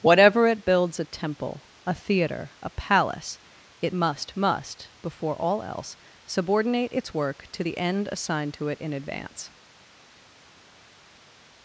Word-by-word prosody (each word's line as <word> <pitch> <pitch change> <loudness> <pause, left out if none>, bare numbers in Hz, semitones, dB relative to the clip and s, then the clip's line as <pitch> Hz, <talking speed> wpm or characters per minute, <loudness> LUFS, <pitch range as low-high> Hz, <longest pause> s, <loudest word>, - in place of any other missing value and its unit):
Whatever 205 +7 +10
it 225 -2 +1
builds 180 -2 +3
a 165 - -1
temple, 150 -2 -7 0.2
a 180 - 0
theater, 180 -3 -1
a - - -7
palace - - +1 0.5
it - - 0
must 165 -6 -1
must 195 0 -1
before 160 -3 -4
all 180 +6 -1
else - - -9 0.3
subordinate 220 +6 +1
its 255 -10 -4
work 140 -2 -3
to 185 - -5
the 165 -3 -3
end 190 +3 -1
assigned 155 -6 -3
to 150 - -5
it 145 - -4
in 160 - -5
advance. 140 -1 -8
175 Hz, 135 wpm, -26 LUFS, 155-200 Hz, 0.5 s, Whatever